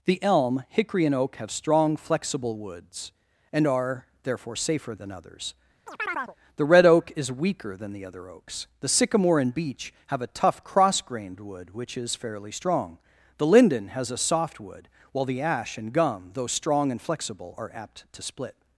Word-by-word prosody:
The 185 0 +1
elm, 130 -10 +2
hickory 200 -6 0
and 145 - +2
oak 130 0 -1
have 110 -3 -11
strong, 155 0 +2
flexible 145 -7 -3
woods 95 -5 -12 0.4
and 150 0 +3
are, 130 -1 -2 0.2
therefore, 115 -3 -6
safer 130 -5 -3
than 100 -1 -14
others. 90 -4 -11 1.0
The 150 - 0
red 175 +3 +9
oak 165 -1 +7
is 145 -4 -4
weaker 130 - -4
than 100 0 -11
the 100 -1 -12
other 90 -1 -15
oaks. - - -10
The 140 - -7
sycamore 185 - +4
and 125 -2 0
beech 140 - -7
have - - -5
a - - -6
tough, - - 0
cross 195 0 +4
grained 105 -6 -11
wood 95 -3 -15
which 120 +2 -9
is 120 -1 -3
fairly 105 -3 -11
strong. 90 - -3 0.4
The 150 - 0
linden 195 - +7
has 130 +1 -6
a 125 - -7
soft 165 -6 0
wood, 100 -3 -17 0.2
while 135 +1 -2
the 130 0 -4
ash 165 +1 -2
and 110 -2 -10
gum, 120 - 0
though 125 -2 -5
strong 145 +1 0
and 115 - -8
flexible, - - -7
are - - -10
apt - - -15
to - - -15
split. - - -9
130 Hz, 180 wpm, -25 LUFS, 110-160 Hz, 1.0 s, red